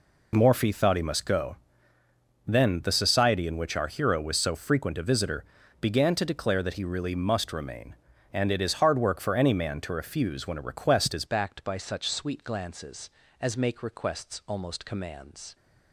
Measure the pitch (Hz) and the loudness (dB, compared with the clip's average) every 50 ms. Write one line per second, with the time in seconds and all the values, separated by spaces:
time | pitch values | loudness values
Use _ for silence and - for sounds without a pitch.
0 | _ _ _ _ _ _ - 110 113 131 123 - - 107 98 - 110 101 92 90 | _ _ _ _ _ _ 4 8 8 8 6 6 2 0 2 4 4 4 4 4
1 | 82 76 73 - - - 98 85 67 65 - - _ _ _ _ _ _ _ _ | 0 -2 -2 -4 -2 0 0 0 -2 -4 -10 -14 _ _ _ _ _ _ _ _
2 | _ _ _ _ _ _ _ _ _ - 107 123 135 107 90 85 - 98 - - | _ _ _ _ _ _ _ _ _ 2 4 4 4 4 2 0 0 0 0 2
3 | - - - 127 120 120 110 90 85 82 80 82 85 - - 80 76 78 - - | 2 4 4 6 6 4 4 2 0 -2 -2 -4 -4 -4 -2 -4 -4 -4 -4 0
4 | 151 120 90 78 76 78 80 - - 92 82 - - - 147 135 - 90 78 - | 2 2 2 2 0 -2 -2 0 0 0 -2 -4 0 2 2 2 2 -2 -4 -2
5 | 80 101 131 110 101 85 85 71 - - _ - - - _ _ - 110 101 127 | 0 0 2 2 2 -2 -4 -6 -6 -14 _ -20 -20 -20 _ _ -2 2 2 4
6 | 139 165 175 - 175 147 - - - 117 98 92 90 90 - 104 95 87 90 92 | 4 4 2 0 -2 -2 -4 -2 0 2 2 2 0 -2 -4 -4 -4 -2 -2 -2
7 | 87 90 90 90 90 101 113 110 - - - 80 73 65 60 58 58 65 - _ | -2 -2 -2 0 2 2 2 0 0 -4 -6 -6 -6 -8 -10 -12 -14 -16 -20 _
8 | _ _ _ _ _ _ - 101 101 101 98 95 98 87 - - 151 156 151 127 | _ _ _ _ _ _ -2 0 2 2 2 2 0 -2 2 4 4 4 4 4
9 | 117 98 92 - - 110 95 117 139 143 107 90 82 76 71 73 - - 90 82 | 2 0 0 0 -2 0 2 4 4 4 4 2 0 -2 -4 -6 -6 -6 -6 -6
10 | - - - 160 127 92 69 67 - - 85 76 67 64 - - - 156 170 - | -6 -6 -4 -2 -2 -2 -2 -6 -6 -6 -8 -6 -6 -8 -10 -2 2 2 2 4
11 | - - - 80 - _ 113 107 101 95 _ - _ 101 95 95 - - 107 95 | 2 0 -2 -4 -4 _ -2 -2 -2 -4 _ -10 _ -6 -6 -6 -6 -8 -8 -4
12 | - - - - - 147 135 - _ 120 113 101 90 87 87 - - 71 60 - | -4 -4 -6 -4 -4 -6 -6 -6 _ -6 -6 -6 -6 -8 -10 -12 -14 -14 -14 -16
13 | - - _ _ _ _ _ _ 127 127 107 123 127 120 120 - - 113 _ - | -16 -18 _ _ _ _ _ _ -4 -4 -2 0 0 -2 -2 -4 -10 -10 _ -4
14 | - 98 80 - - _ - - _ - 104 98 90 85 82 - - - 104 98 | -4 -4 -4 -4 -10 _ -14 -14 _ -6 -6 -6 -6 -6 -8 -10 -8 -8 -6 -6
15 | 92 85 76 69 69 71 - - - - - _ _ _ _ _ _ _ | -6 -8 -10 -14 -16 -18 -18 -18 -18 -18 -18 _ _ _ _ _ _ _